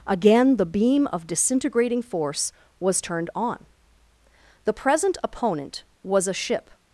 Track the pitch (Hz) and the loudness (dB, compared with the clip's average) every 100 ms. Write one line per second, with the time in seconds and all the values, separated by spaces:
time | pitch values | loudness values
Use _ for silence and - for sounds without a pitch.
0 | - 190 208 226 262 240 175 202 233 285 | -2 4 6 6 6 4 0 2 2 2
1 | 285 - 165 170 - 262 285 233 240 240 | 0 -4 -6 -2 0 0 0 0 0 -2
2 | 233 175 143 - - _ _ _ 185 180 | -4 -4 -4 -4 -6 _ _ _ -2 0
3 | - 170 170 175 233 - - _ _ _ | -2 -6 -4 -4 -6 -6 -14 _ _ _
4 | _ _ _ _ _ _ - 220 262 311 | _ _ _ _ _ _ -6 -2 0 2
5 | 392 - 226 - 233 160 135 - _ _ | 0 -2 -8 -2 -2 -2 -6 -16 _ _
6 | 190 196 185 180 - 220 _ - _ | -2 0 0 -6 -4 -4 _ -20 _